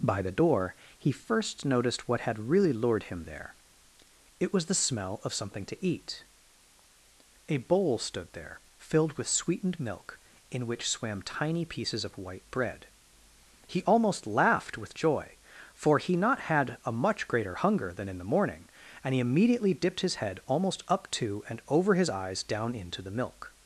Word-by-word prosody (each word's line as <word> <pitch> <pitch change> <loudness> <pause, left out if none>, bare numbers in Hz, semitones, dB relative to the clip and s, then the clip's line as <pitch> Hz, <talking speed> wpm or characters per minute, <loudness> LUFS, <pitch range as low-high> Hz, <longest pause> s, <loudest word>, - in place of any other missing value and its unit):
By 100 -2 +2
the 95 - -3
door 95 - +3 0.2
he - - +1
first 220 -1 -2
noticed 125 -4 +1
what 120 0 +1
had 115 0 -4
really 185 -2 +6
lured 110 -3 +1
him 85 -3 -9
there: 75 -2 -13 0.8
it 180 - 0
was 195 -5 +2
the 185 +1 +3
smell 100 -8 0
of - - -4
something - - -5
to - - -9
eat. - - -3 1.3
A 155 - +2
bowl 170 - +2
stood - - -6
there, - - -13 0.2
filled 155 -1 +2
with - - -6
sweetened 180 +1 +1
milk, 105 - -8 0.3
in 125 -1 -5
which 120 0 -2
swam 105 -5 -2
tiny 160 - -2
pieces 115 -5 -3
of - - -10
white 95 -1 -12
bread. - - -4 0.8
He 180 - -2
almost 215 -1 +4
laughed 105 - +3
with - - -12
joy, - - 0 0.4
for 150 -2 +5
he 180 - 0
not 220 +9 +3
had 145 -4 +1
a 125 - -3
much 135 - 0
greater 110 -7 0
hunger 175 - +1
than 100 +1 -7
in 95 - -8
the 90 - -11
morning, - - 0 0.3
and 130 - -1
he 130 - +3
immediately 195 - +4
dipped 180 +1 -1
his 185 -2 +1
head 95 -2 -5
almost 170 +7 0
up 185 +2 0
to 105 -4 -2
and 115 0 -9
over 175 +9 +5
his 185 -3 +3
eyes 95 -3 -3
down 110 +2 -3
into 95 -5 -8
the 95 - -11
milk. 120 +1 -6
125 Hz, 180 wpm, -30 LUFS, -, 1.3 s, really